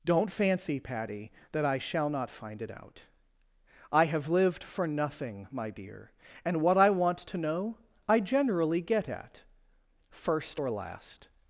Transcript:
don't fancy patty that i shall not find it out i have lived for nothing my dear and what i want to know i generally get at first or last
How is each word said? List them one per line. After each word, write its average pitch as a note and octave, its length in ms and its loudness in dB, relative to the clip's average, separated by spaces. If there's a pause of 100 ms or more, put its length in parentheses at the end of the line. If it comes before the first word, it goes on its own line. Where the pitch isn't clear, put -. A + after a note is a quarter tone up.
don't E3+ 280 4
fancy F#3 500 0
patty A2 520 -6 (200)
that D3+ 140 0
i C3+ 140 2
shall D3+ 300 0
not C3+ 220 -2
find G#2+ 300 -12
it G#2+ 100 -6
out - 340 -18 (840)
i D#3+ 140 6
have D3+ 240 -2
lived F3+ 340 2
for - 240 -4
nothing C#3 640 -6
my A2+ 200 -6
dear G#2 420 -14 (320)
and E3 160 0
what F3+ 160 4
i G3 140 8
want F3 280 2
to - 180 -10
know F3 420 -2 (280)
i A3+ 140 6
generally F#3 600 2
get G3 280 0
at - 340 -10 (680)
first - 520 -4
or C#3 120 -2
last F#2 580 -10 (220)